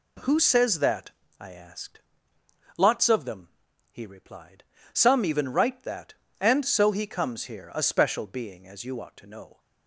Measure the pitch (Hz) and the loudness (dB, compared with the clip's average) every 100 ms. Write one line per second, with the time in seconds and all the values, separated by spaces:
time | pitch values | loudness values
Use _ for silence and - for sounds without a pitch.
0 | _ - - 311 - 247 247 180 139 104 | _ -6 0 2 4 4 2 2 0 0
1 | - _ _ _ 101 87 87 87 - - | -8 _ _ _ -16 -14 -16 -16 -18 -18
2 | _ _ _ _ _ _ _ - 196 233 | _ _ _ _ _ _ _ 2 2 4
3 | - 214 123 101 90 _ _ _ _ - | 2 2 2 -8 -12 _ _ _ _ -12
4 | 107 95 - 92 85 98 _ _ - - | -12 -14 -16 -18 -18 -20 _ _ -10 2
5 | 240 269 185 143 135 139 240 254 - 95 | 4 4 2 0 0 2 2 0 -10 -10
6 | - - _ _ 202 269 262 - 208 196 | -12 -20 _ _ 2 2 0 2 2 2
7 | 208 - 143 117 - 107 85 - 147 - | -4 -4 -4 -4 -10 -10 -8 -4 0 2
8 | 143 - 104 127 110 90 92 98 123 127 | 2 0 -6 -8 -8 -12 -16 -12 -8 -8
9 | 85 - 104 107 90 - _ _ | -10 -16 -16 -16 -16 -20 _ _